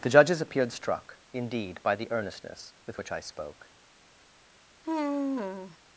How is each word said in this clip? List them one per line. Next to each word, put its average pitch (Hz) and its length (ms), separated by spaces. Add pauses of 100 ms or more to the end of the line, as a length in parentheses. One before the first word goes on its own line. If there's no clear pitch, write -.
The 127 80
judges 151 320
appeared 131 300
struck, - 460 (140)
indeed, 117 520
by 104 120
the 110 160
earnestness - 640 (140)
with - 100
which - 160
I 82 80
spoke. - 500 (2250)